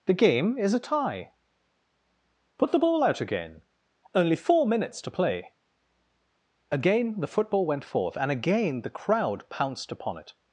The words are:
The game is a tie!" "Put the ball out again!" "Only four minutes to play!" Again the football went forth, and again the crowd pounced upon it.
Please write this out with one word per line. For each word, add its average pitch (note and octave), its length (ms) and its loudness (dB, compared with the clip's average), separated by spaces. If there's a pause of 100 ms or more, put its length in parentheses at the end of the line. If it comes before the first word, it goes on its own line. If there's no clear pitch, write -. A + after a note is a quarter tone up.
The F#3+ 80 4
game F#3 420 4
is G3+ 160 0
a B3 60 0
tie!" A#3+ 500 -4 (1300)
"Put - 140 2
the F4 80 2
ball E4 240 4
out F#3 160 2
again!" E2+ 440 -6 (520)
"Only E3 220 4
four E4 280 2
minutes A3 360 -2
to - 100 -10
play!" A2+ 400 -4 (1200)
Again G#3 480 0
the D3 80 -2
football G3+ 380 0
went D3 180 -2
forth, F#2 340 -4
and C3+ 140 -2
again D3 520 0
the - 140 -8
crowd E3 520 -2
pounced - 420 -6
upon G2+ 260 -6
it. - 180 -18 (180)